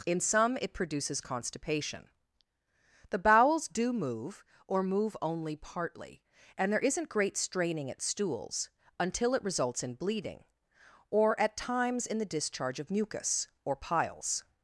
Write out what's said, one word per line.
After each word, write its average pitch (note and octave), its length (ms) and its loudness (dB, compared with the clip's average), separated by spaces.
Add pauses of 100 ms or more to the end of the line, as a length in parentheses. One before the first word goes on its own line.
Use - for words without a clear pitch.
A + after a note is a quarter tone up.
In F3 140 0
some A3+ 380 2
it - 160 -6
produces D3 480 -4
constipation. - 880 -6 (1000)
The G#3 80 0
bowels A#3+ 480 8
do A#3+ 240 0
move, C3+ 520 -4 (240)
or F#3+ 160 2
move G3+ 380 0
only D#3+ 340 -2
partly, - 680 -8 (320)
and G3 160 2
there G#3+ 80 4
isn't C4 280 2
great G3+ 280 0
straining E3 540 -2
at - 120 -10
stools, - 680 -4 (300)
until A#3 340 0
it - 80 -2
results C#3+ 400 -2
in B2 140 -6
bleeding, F3 480 -6 (680)
or G#3+ 300 4
at G#3+ 160 2
times B3 500 -2
in A3 120 -2
the A3 80 -2
discharge D3 520 -4
of D3 120 -8
mucus, - 580 -2 (160)
or C#3 100 0
piles. A#2+ 720 -2 (200)